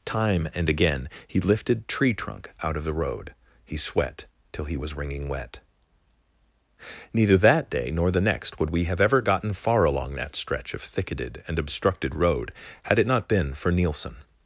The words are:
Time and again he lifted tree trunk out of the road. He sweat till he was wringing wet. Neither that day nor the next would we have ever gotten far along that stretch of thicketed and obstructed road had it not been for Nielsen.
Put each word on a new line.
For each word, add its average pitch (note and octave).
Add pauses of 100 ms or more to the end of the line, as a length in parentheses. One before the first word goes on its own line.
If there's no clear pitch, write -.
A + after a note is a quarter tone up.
Time G#2
and E2+
again D2+ (180)
he -
lifted A2
tree B2+
trunk - (120)
out D#2
of D2+
the D#2
road. C2+ (300)
He -
sweat - (260)
till D#2
he D#2
was D2
wringing C#2+
wet. - (1500)
Neither G#2
that A#2+
day B1+
nor E2
the F2+
next -
would D#2+
we E2+
have E2+
ever A#2
gotten G#2
far A#2
along C#2
that B1+
stretch -
of -
thicketed -
and D#2+
obstructed -
road D2+ (320)
had G#2
it G#2+
not B2+
been E2+
for F2+
Nielsen. F2 (300)